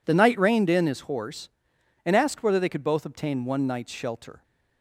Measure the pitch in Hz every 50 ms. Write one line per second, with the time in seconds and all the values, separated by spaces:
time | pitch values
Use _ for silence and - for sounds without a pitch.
0 | _ - 156 175 214 240 240 208 185 208 233 226 202 165 170 180 175 156 127 -
1 | - - 143 120 107 117 - - - _ _ _ _ _ _ _ _ _ _ _
2 | _ 175 185 220 294 277 - - - 214 190 190 180 175 - 151 127 151 151 151
3 | - 147 131 - - 151 139 127 123 123 135 139 139 131 127 123 117 - - -
4 | - 123 117 - - - - - _ _ _ _ _ _ _ _